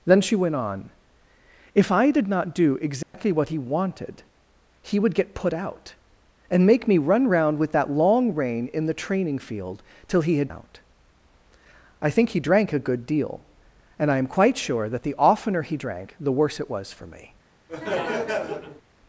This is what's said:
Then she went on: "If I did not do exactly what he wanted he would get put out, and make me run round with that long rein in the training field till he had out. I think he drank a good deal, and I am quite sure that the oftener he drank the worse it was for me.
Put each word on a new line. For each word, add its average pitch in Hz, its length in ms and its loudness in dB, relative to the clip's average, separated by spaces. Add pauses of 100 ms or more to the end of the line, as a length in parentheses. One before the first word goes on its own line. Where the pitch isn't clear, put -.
Then 190 160 6
she 208 140 0
went 180 200 -2
on: 101 340 -6 (840)
"If 202 160 4
I 220 180 4
did 262 180 0
not 185 280 -4
do 151 260 2
exactly 147 500 -4
what 156 180 0
he 156 100 -4
wanted 156 640 -6 (600)
he - 140 -2
would 208 160 2
get - 220 -2
put 175 180 -2
out, - 400 -10 (560)
and 180 160 4
make 226 220 4
me 202 100 6
run 190 300 2
round 160 320 2
with 151 120 0
that 147 200 0
long 196 420 2
rein 123 400 -2
in 156 140 -2
the 160 80 -2
training 180 420 -4
field 98 460 -10 (240)
till 180 140 2
he 151 180 2
had 143 120 -2
out. - 320 -16 (1200)
I 151 100 2
think 226 200 2
he 180 100 -2
drank 185 340 2
a 147 60 0
good 123 280 -4
deal, 139 340 -2 (560)
and 147 140 0
I 135 80 2
am 131 80 0
quite 214 280 2
sure 113 320 -4
that 120 140 -6
the 143 160 -6
oftener 180 460 2
he 156 140 -6
drank 98 440 -10
the 139 100 0
worse 147 300 0
it 139 80 -8
was 98 240 -8
for - 140 -18
me. 78 260 -20 (1800)